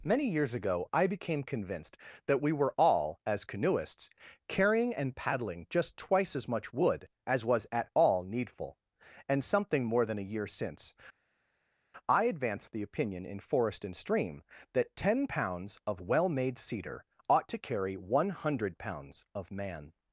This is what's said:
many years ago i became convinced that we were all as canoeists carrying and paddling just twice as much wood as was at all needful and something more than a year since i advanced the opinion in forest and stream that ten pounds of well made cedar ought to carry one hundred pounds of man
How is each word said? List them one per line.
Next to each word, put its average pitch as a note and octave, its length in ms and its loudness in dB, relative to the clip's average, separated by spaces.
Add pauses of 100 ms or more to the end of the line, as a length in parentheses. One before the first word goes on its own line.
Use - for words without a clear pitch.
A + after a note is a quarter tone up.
many B3+ 240 2
years D3+ 280 0
ago F#2 360 0
i E3 140 4
became F3 380 -2
convinced F#2+ 520 -6 (300)
that C#3 160 4
we D3 100 2
were C#3+ 240 2
all F2+ 480 4
as G#2 220 -2
canoeists G#2+ 640 -2 (380)
carrying A3 480 2
and C3+ 200 -2
paddling G#2 540 -2
just - 260 0
twice G3 400 2
as C3 140 -4
much A2+ 240 -2
wood A#2+ 380 0 (180)
as B2 160 2
was A#2 260 2
at A#2 240 -2
all A2 300 4
needful G2 540 -6 (500)
and C#3 160 2
something G3 400 2
more A#2 220 2
than G#2+ 120 -4
a G2 120 -6
year G#2+ 180 -4
since - 480 -6 (1120)
i F3+ 160 6
advanced B2+ 480 -2
the G#2+ 100 -2
opinion G2 420 -4
in G2 140 -8
forest A2+ 460 0
and F#2 100 -8
stream F#2+ 480 -2 (300)
that - 200 2
ten B3 320 0
pounds G2 600 -4
of F#2 140 -4
well C3+ 260 2
made C3 300 0
cedar D#2+ 480 -8 (240)
ought - 180 4
to - 160 -6
carry G2 320 -2
one B2 360 0
hundred A#2 460 -2
pounds C#2+ 560 -10
of G2 180 -8
man F2+ 420 -8 (180)